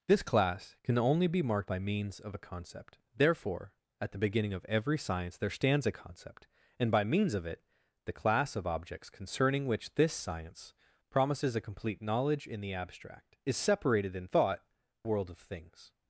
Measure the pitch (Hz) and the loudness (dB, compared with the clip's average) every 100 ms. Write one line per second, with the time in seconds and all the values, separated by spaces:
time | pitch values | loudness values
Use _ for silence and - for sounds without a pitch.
0 | - 196 - 113 92 90 - _ - 120 | 2 2 4 2 2 -2 -12 _ 0 2
1 | 120 160 180 180 135 104 - 92 98 104 | 4 4 2 2 2 0 0 -4 -2 -2
2 | 101 - 107 95 - 90 87 - - _ | -4 -8 -12 -12 -10 -12 -12 -16 -18 _
3 | _ - 147 160 104 87 101 _ _ _ | _ 2 4 4 -4 -6 -8 _ _ _
4 | 104 101 104 110 104 95 - 110 110 151 | -8 -2 0 2 0 -4 -2 -2 0 -4
5 | - 90 90 - 101 - 135 143 113 - | -2 -2 -4 -4 -6 0 2 2 0 -4
6 | - 90 - - - _ _ _ 120 107 | -16 -18 -18 -20 -20 _ _ _ 2 4
7 | 104 170 202 101 82 - _ _ _ _ | 4 2 2 -2 -4 -10 _ _ _ _
8 | - - 110 113 143 107 90 87 82 80 | -10 -2 2 2 0 -4 -4 -4 -6 -14
9 | - - 92 - 135 139 135 107 - - | -14 -14 -12 2 2 2 0 -2 -2 2
10 | 156 - - 82 80 - - _ _ _ | 2 0 -8 -8 -10 -16 -20 _ _ _
11 | _ 135 135 143 139 113 - 98 113 92 | _ 2 2 2 0 -2 -6 -6 -6 -4
12 | 107 113 139 147 - 107 101 92 87 - | -2 0 0 -2 -4 -8 -6 -6 -6 -10
13 | - - _ _ - - - 202 143 110 | -16 -18 _ _ -4 0 2 2 4 4
14 | 98 92 90 170 107 92 _ _ _ _ | 2 -6 0 2 4 0 _ _ _ _
15 | 113 107 92 85 - 90 82 - - _ | -2 0 -2 -10 -12 -12 -12 -20 -20 _